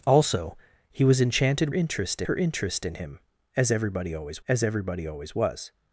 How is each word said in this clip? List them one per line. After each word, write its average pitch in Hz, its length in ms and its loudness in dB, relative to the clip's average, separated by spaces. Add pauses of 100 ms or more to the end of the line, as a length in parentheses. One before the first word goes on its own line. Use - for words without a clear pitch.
Also 127 520 2 (340)
he - 120 0
was 131 180 6
enchanted 135 520 2
interest 160 520 -2
her - 120 0
interest 156 500 -2
in 82 100 -6
him, 73 260 -10 (360)
as 123 140 2
everybody 95 440 0
always 78 340 -10
as 123 140 2
everybody 92 440 -2
always 73 280 -10
was. 104 360 -2 (220)